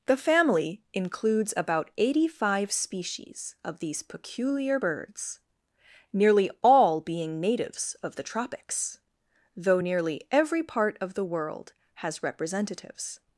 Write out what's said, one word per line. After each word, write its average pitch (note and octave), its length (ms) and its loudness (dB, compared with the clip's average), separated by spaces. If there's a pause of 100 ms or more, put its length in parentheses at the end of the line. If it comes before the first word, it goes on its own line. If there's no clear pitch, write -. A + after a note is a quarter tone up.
The C4 100 4
family A#3+ 640 2 (120)
includes G#3+ 600 0
about D#3+ 420 0
eighty C#4+ 300 4
five G3+ 440 -2
species - 920 -8
of - 160 -8
these D3+ 220 -4
peculiar C4+ 800 -4
birds, - 640 -4 (720)
nearly G3+ 360 4 (140)
all A3+ 380 8
being D#3+ 400 -6
natives - 600 -4
of - 180 -8
the C3+ 80 -8
tropics, - 760 -8 (560)
though F#3 240 2
nearly F3 540 -2
every D#4 320 2
part G#3+ 360 -2
of F#3+ 140 -6
the G3+ 100 -2
world E3 500 -6 (220)
has - 280 -8
representatives. E3+ 960 -6 (180)